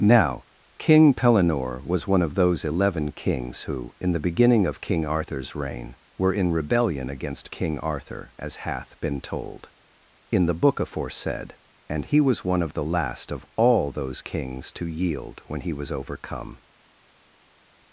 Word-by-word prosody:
Now, 105 - +6 0.3
King 155 -2 +8
Pellinore 80 - +3
was 90 +3 -1
one 95 -2 +4
of 75 -4 -2
those 90 -2 +2
eleven 80 -2 +1
kings - - -3
who, 60 -3 -6
in 90 -1 0
the 85 -3 -3
beginning 110 +4 +5
of - - -4
King 80 -2 0
Arthur's 75 -4 -4
reign, - - -7 0.2
were 95 0 +2
in 90 -2 +1
rebellion 80 - +1
against 70 +1 -7
King 80 -2 -3
Arthur 75 -1 -6
as - - -8
hath - - -6
been 70 -2 -3
told - - -8 0.6
in 90 -2 +4
the 85 - +1
book 140 - +3
aforesaid, - - -4 0.3
and 75 -1 -3
he 150 - +4
was 135 -5 +3
one 90 -1 +1
of 80 -2 -5
the 75 - -3
last 80 -6 -2
of - - -7
all 115 - +5
those 65 -3 -5
kings 65 0 -6
to 85 - -6
yield 85 -1 -4
when - - -6
he 85 -2 -3
was 70 -1 -6
overcome. 65 -1 -8
80 Hz, 160 wpm, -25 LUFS, 70-95 Hz, 0.6 s, King